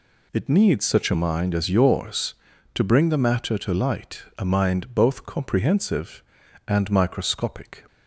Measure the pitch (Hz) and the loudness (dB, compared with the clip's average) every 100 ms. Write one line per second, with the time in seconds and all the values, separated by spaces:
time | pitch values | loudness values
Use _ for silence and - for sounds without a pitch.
0 | _ _ _ 113 - 160 214 120 - 107 | _ _ _ -6 2 4 4 2 2 0
1 | - 85 85 80 90 82 82 98 135 87 | 2 0 0 0 0 -2 0 4 4 2
2 | - - - - _ _ _ - 101 120 | -2 -8 -8 -12 _ _ _ -4 2 4
3 | 165 151 120 120 - 107 - 90 131 113 | 4 2 0 -2 -4 -4 -2 -2 -2 -4
4 | - - - - 92 95 95 92 - - | -8 -18 -18 -6 -2 0 0 -2 -2 0
5 | 120 - - - 135 98 117 196 - 76 | 0 0 -8 -8 -2 0 0 -2 -2 -6
6 | 82 - _ _ _ - - 104 98 101 | -6 -16 _ _ _ -20 -2 -2 2 2
7 | 90 - - - 113 - - - - _ | 0 -2 -6 -4 -6 -8 -18 -20 -20 _